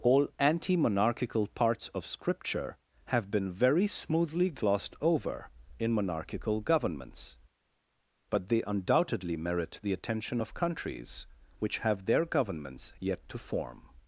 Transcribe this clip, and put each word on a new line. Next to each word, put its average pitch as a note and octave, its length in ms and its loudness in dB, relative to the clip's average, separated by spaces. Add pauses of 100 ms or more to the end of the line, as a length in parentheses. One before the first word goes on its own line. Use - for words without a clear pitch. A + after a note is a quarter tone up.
All C3+ 260 6 (100)
anti D#3+ 360 4
monarchical A2+ 680 4
parts - 440 0
of - 180 -4
scripture - 720 -4 (280)
have G#2+ 240 0
been G2 220 0
very C3 340 4
smoothly E3+ 640 0
glossed G2+ 500 0
over C3 520 -2 (280)
in A2+ 120 0
monarchical G2+ 680 -2
governments, G2+ 800 -2 (960)
but G2 180 -2
they A#2 160 2
undoubtedly G2 720 0
merit E2+ 460 -2
the G2+ 100 0
attention A2+ 480 -4
of - 160 -6
countries D2 720 -4 (320)
which - 200 -2
have G2+ 260 0
their B2+ 200 2
governments E2+ 760 -4
yet F#2 260 -4
to - 100 -10
form. C2+ 520 -6 (180)